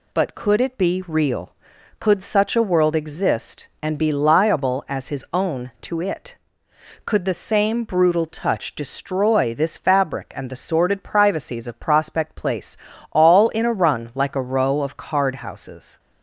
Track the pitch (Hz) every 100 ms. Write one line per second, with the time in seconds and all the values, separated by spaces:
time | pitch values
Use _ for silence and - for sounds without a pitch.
0 | _ - 143 - 208 208 262 - 175 185
1 | 180 156 147 107 87 _ _ _ _ _
2 | 220 202 185 202 202 233 214 170 156 156
3 | 151 151 190 117 - - - _ 151 147
4 | 156 143 151 170 214 160 135 131 - 139
5 | - 139 - 180 190 131 123 _ - 165
6 | 190 151 - - _ _ _ _ - -
7 | - 208 180 180 - 214 214 233 220 180
8 | 180 170 160 - 160 110 - - 143 -
9 | - 185 208 214 123 117 160 - - 196
10 | 185 120 - 135 131 127 - 160 180 196
11 | - 208 208 165 - 117 113 - - 156
12 | 156 160 156 - 147 113 - - - -
13 | - 156 160 185 220 220 233 208 170 120
14 | 117 127 139 139 127 131 135 143 139 -
15 | - 151 135 117 104 90 - 85 - -
16 | _ _